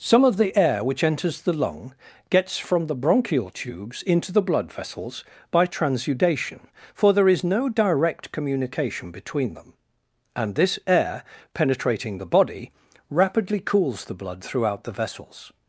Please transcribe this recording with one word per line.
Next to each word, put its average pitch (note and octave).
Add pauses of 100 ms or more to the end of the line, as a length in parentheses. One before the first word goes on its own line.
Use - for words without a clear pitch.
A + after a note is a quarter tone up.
Some B3+
of A3+
the G3+
air C3
which C3+
enters D#3+
the F3
lung C3 (380)
gets F#3
from E3+
the D3
bronchial C#3
tubes F#2+
into E3+
the G3
blood D3+
vessels - (280)
by F3
transudation, C#3 (340)
for G3+
there F#3+
is F3+
no G#3+
direct E3+
communication C3+
between A2+
them; - (600)
and G#2+
this F3
air, A#2 (300)
penetrating B2
the F#2
body, G#2 (380)
rapidly F#3+
cools D#3
the A2
blood F2+
throughout G#2+
the G#2+
vessels. - (160)